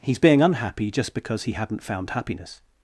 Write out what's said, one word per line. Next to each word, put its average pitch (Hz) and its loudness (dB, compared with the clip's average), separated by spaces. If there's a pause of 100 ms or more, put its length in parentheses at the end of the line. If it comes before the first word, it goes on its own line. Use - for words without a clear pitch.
He's - -2
being 151 8
unhappy 113 0
just - -4
because 113 -6
he 107 -6
hadn't 107 -6
found 92 -6
happiness. - -10 (220)